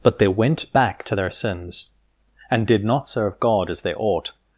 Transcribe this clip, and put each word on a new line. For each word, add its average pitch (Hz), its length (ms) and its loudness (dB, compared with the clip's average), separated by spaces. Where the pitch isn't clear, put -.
But - 160 4
they 104 80 6
went 110 460 0
back 123 320 0
to - 100 -4
their 95 180 -2
sins, 87 540 -6
and 113 160 0
did 104 200 4
not 120 220 0
serve 104 340 -2
God 104 280 0
as 82 120 -8
they 87 120 -4
ought. 95 380 -2